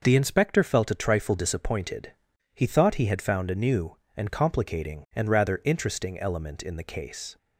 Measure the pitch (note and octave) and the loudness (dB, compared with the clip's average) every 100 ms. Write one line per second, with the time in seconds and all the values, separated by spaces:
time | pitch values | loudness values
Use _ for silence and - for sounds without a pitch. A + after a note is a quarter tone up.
0 | B2+ C3+ C#3 - G#3 - - A#2+ G#2+ G2+ | 6 4 4 2 4 2 4 2 2 -2
1 | - G#2+ - G2 F2 F2+ - A2 F2+ - | 2 0 2 -2 0 -2 -2 -4 -4 -10
2 | - _ _ _ _ - B2 D#3 F#3+ - | -12 _ _ _ _ -4 2 4 4 4
3 | G#2+ F#2+ - G2 F#2 F#2 B2 A#2 D#2+ - | -2 0 -2 -2 -2 0 0 0 -2 -10
4 | _ - G2+ - D#3 C3+ G#2+ E2 D2+ D2+ | _ -8 -6 0 0 0 -2 -4 -6 -10
5 | - - A2 G#2+ G2+ F#2 C#3 E3 G2+ - | -10 -4 2 4 4 0 0 0 -2 -4
6 | F#2 F2 G2 E2+ D2+ D2+ - E2 E2 - | -8 -6 -4 -4 -6 -8 -8 -8 -8 -10
7 | C#2+ - - - _ | -10 -12 -14 -16 _